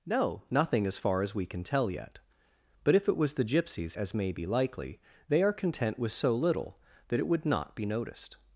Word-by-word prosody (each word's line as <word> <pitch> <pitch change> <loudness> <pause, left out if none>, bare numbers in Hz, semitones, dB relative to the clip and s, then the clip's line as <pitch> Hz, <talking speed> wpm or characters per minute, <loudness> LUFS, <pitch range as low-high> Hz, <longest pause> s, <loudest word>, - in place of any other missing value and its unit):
"No, - - 0
nothing 125 -7 +2
as 95 - -2
far 95 -2 +1
as 100 +1 -3
we 95 -3 -2
can 90 0 -8
tell 130 +3 +1
yet. 90 - -9 0.6
But 145 - +6
if 200 +1 +4
it - - +3
was 150 -2 +1
the 130 - +1
gypsies 115 - -1
as 100 -1 -4
may 100 -4 -1
be 85 -1 -7
likely 125 +6 -2 0.3
they 155 +5 +5
are 205 +1 +5
content 155 - -2
with 115 -2 -1
so 115 - +4
little 165 +7 0 0.3
that 120 - +1
it - - 0
would 165 -2 +1
not 150 - -1
be 110 - -5
noticed." 110 +3 -5
120 Hz, 215 wpm, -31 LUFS, 100-150 Hz, 0.6 s, But